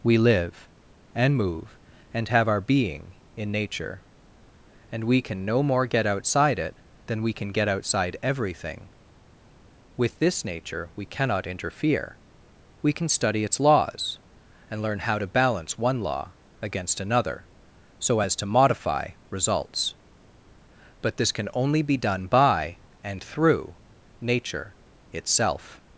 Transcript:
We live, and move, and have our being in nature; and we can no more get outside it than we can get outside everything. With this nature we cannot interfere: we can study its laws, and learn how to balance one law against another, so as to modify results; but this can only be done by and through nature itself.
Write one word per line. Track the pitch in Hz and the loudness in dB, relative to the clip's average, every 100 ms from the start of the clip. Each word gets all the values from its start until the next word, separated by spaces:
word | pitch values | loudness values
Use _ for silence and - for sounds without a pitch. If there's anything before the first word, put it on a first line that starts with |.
We | 120 113 | 4 6
live, | 117 101 87 - - - - - - | 6 4 0 -8 -20 -20 -20 -20 -10
and | 117 131 | 0 2
move, | 135 95 82 - - - - - | 2 0 -2 -10 -20 -20 -20 -8
and | 117 110 | -6 2
have | 117 110 | 4 4
our | 104 | 2
being | 98 139 107 73 92 - - | 2 2 2 -4 -14 -20 -18
in | - 104 | -8 -4
nature; | 104 104 - - 98 - - - - - - - - - | -4 -4 -6 -8 -10 -16 -20 -20 -20 -20 -20 -20 -20 -10
and | 113 | -4
we | 110 127 | 2 2
can | - 95 | 2 -6
no | 95 120 | 0 0
more | 143 127 | 2 2
get | 127 117 104 | 2 2 2
outside | 101 - 143 147 104 | 0 0 2 4 2
it | 80 - - - | -4 -8 -20 -20
than | - 110 | -6 -2
we | 113 | -2
can | - 104 | -4 -4
get | 104 104 | 0 0
outside | 98 - 101 90 90 | 0 -2 -2 -2 -2
everything. | 127 135 104 85 82 - 95 - - - - - - - - - - | -4 -2 -4 -6 -10 -12 -18 -20 -20 -20 -20 -20 -20 -20 -20 -20 -14
With | - 120 - | -4 -4 2
this | 165 - | 0 0
nature | 98 82 - 82 85 | -6 -8 -8 -8 -8
we | - | -10
cannot | 101 - 135 95 | -10 -2 0 0
interfere: | - 110 87 - 156 113 - - - - - - - - | -4 -8 -8 -2 0 0 -4 -14 -20 -20 -20 -20 -20 -4
we | 147 | -2
can | - 165 | -2 -4
study | - 113 107 | 0 0 0
its | 107 - | -2 2
laws, | 143 147 78 - - - - - - - - | 4 4 2 -6 -10 -10 -18 -20 -20 -20 -10
and | 107 | -4
learn | 107 101 | -4 -2
how | 117 107 | -2 -2
to | 98 | 0
balance | 127 131 101 78 - | 2 2 0 -6 -2
one | 120 131 | 0 0
law | 92 69 - - - - | -2 -4 -8 -16 -20 -12
against | 107 98 90 - | -6 -4 -4 -4
another, | 98 120 92 62 - - - - - - | 2 2 0 -6 -12 -20 -20 -20 -20 -8
so | - 110 | 0 2
as | 101 - | 0 -2
to | 101 | 2
modify | 117 135 117 - 71 71 - - | 4 4 2 -2 -4 -6 -12 -10
results; | 95 92 92 - - - - - - - - - - - - - - | -4 0 0 -2 -4 -4 -6 -20 -20 -20 -20 -20 -20 -20 -20 -20 -6
but | 113 - | -6 -2
this | 117 | -2
can | - 104 | -2 -4
only | 123 135 156 | -2 0 0
be | 147 139 | 0 0
done | 110 95 92 | 0 -2 2
by | 123 139 87 78 - - - | 6 6 4 -2 -8 -20 -12
and | 104 98 | -10 -10
through | - - 160 104 - - - - - - | -8 2 4 4 -2 -16 -20 -20 -20 -8
nature | 117 123 - 78 - - - - - | -2 -2 -2 -8 -10 -18 -20 -20 -12
itself. | 82 - - 107 71 - - - | -10 -2 0 0 0 -10 -20 -20